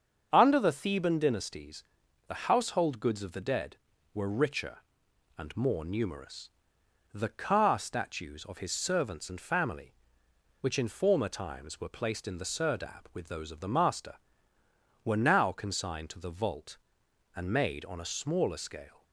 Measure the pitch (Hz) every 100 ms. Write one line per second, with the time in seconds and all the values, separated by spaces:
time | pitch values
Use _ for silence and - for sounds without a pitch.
0 | _ _ _ 160 254 285 196 143 202 196
1 | 170 165 147 110 - 78 73 - _ _
2 | _ _ _ - - 247 233 - 165 117
3 | 120 104 98 95 92 123 71 - _ _
4 | _ 104 98 107 143 - 67 - _ _
5 | _ _ _ - 76 - 131 87 80 104
6 | 107 71 67 - - _ _ _ _ _
7 | _ 104 110 - - 208 208 117 - 123
8 | - - 78 73 - 95 92 - - 180
9 | 120 80 - 90 - 175 147 73 69 _
10 | _ _ _ _ _ _ 135 - 113 -
11 | 190 185 101 - 90 67 71 - 82 -
12 | 113 107 - 90 87 - 160 120 69 -
13 | - 90 85 85 78 78 92 139 170 -
14 | - - _ _ _ _ _ _ _ _
15 | 113 107 127 190 104 95 101 95 92 80
16 | 78 - 87 85 107 73 - - _ _
17 | _ _ _ - 90 123 113 71 87 87
18 | 82 - 143 175 127 80 - 78 71 -
19 | _